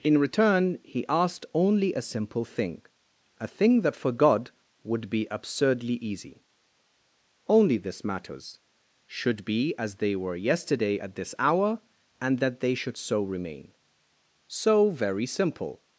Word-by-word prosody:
In 150 0 +6
return 185 +3 +3
he 125 -2 -5
asked 175 +4 0
only 195 +3 +3
a - - -3
simple 115 0 -4
thing, - - -5 0.6
a - - -6
thing 230 +4 +4
that - - +1
for 130 - -2
God 125 -3 +4 0.3
would 115 -1 -4
be 110 0 -1
absurdly 120 +3 0
easy 105 -5 -9 1.1
only 215 - +7
this 100 -4 -7
matters - - -8 0.5
should 110 -4 -3
be 110 +3 -1
as 110 -4 -5
they 100 0 -1
were 95 -2 -4
yesterday 115 - 0
at 100 0 -11
this - - -7
hour 205 +6 +3 0.4
and 130 0 +1
that 130 -1 -1
they 125 0 +1
should 125 -1 -5
so 105 - -1
remain. 90 -5 -8 0.8
So 210 -1 +4
very 105 - -2
simple! 155 +5 -3
125 Hz, 145 wpm, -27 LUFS, 105-170 Hz, 1.1 s, only